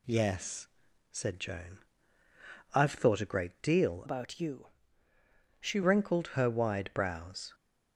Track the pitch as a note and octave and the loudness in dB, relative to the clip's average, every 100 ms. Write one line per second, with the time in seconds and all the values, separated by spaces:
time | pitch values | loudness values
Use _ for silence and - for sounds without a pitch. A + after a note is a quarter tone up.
0 | - A2+ G#2 F#2 - - - _ _ _ | 0 2 2 0 -8 -12 -14 _ _ _
1 | _ - A2 F2+ - F2 F2 G2 _ _ | _ -6 -6 -6 -10 -10 -12 -18 _ _
2 | _ _ _ _ - - _ C#3 C#3+ - | _ _ _ _ -20 -20 _ 2 2 4
3 | B2+ G2+ G#2 G2 F2+ _ - F3 B2+ F2 | 4 4 -2 -2 -4 _ 0 4 2 0
4 | C3 C3 A#2+ - E3 C3+ - _ _ _ | -8 -8 -8 -8 -8 -8 -16 _ _ _
5 | _ _ _ _ _ _ - G#3 F3+ G#3 | _ _ _ _ _ _ -4 2 4 4
6 | G3+ F3 E3 - B2 A#2 A2+ G2+ F#2 - | 4 0 0 2 2 4 2 0 -2 -2
7 | F#2+ E2 F2 G2 - - _ _ _ | -2 -4 -10 -12 -14 -18 _ _ _